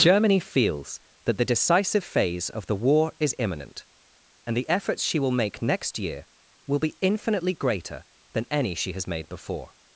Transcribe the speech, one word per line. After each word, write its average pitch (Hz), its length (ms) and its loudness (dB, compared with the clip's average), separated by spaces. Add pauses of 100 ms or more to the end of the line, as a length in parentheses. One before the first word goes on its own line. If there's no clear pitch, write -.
"Germany 196 380 6
feels 87 600 0 (260)
that 110 120 2
the 120 80 2
decisive 180 580 2
phase 90 460 0
of - 160 -8
the 107 100 0
war 147 440 2
is 151 180 0
imminent 80 480 -4 (600)
and 117 100 0
the 123 100 -2
efforts 185 360 -2
she - 160 0
will 135 100 2
make 120 320 0
next - 380 -2
year 78 260 -6 (400)
will 139 140 0
be 156 220 -2
infinitely 190 520 0
greater 101 500 -2 (300)
than 117 160 -2
any 131 240 0
she 85 200 -4
has 90 120 -6
made 82 240 -4
before. 87 460 -8 (200)